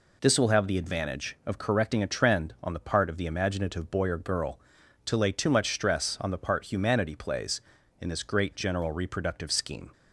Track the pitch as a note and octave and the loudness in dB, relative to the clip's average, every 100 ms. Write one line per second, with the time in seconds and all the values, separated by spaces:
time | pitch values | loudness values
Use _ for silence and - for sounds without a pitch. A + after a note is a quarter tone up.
0 | _ _ C3+ C#3 A#2 G#2+ G2 F#2 E2+ E2+ | _ _ 4 6 6 6 4 -2 0 -2
1 | D2 C#2 - - - G2+ - G#2 A2 A2+ | -2 -4 -8 -8 -8 -6 0 2 2 0
2 | G2 - B2+ G2 D#2+ - - E2 - G#2 | 0 4 4 4 0 -8 -6 -6 0 2
3 | F2+ E2+ E2 E2 G2 G2 F#2+ E2+ E2 F#2+ | 2 -2 -4 0 0 0 -4 -4 -4 0
4 | F#2+ E2+ F2+ F2+ D2 - _ _ - _ | 0 -2 -2 -2 -2 -6 _ _ -20 _
5 | - A2+ G2+ F#2+ D#3+ B2 - - G#2 D#2+ | -4 2 2 2 2 2 2 -2 0 0
6 | - - G2 F2+ - F#2+ - G2+ G#2 B2 | -2 -4 -4 -4 -2 -2 -2 -2 2 2
7 | D#2+ D#2 - C2 G1+ - _ _ _ _ | 0 -6 -4 -4 -4 -8 _ _ _ _
8 | F2+ E2 - G#2 G2 - G2 F2+ E2 D#2 | -6 -6 -2 0 0 -2 -2 0 -2 -2
9 | F2+ - E2+ - E2 - - D2+ F2 _ | -4 -2 -4 -6 -4 -4 -4 -12 -12 _
10 | _ | _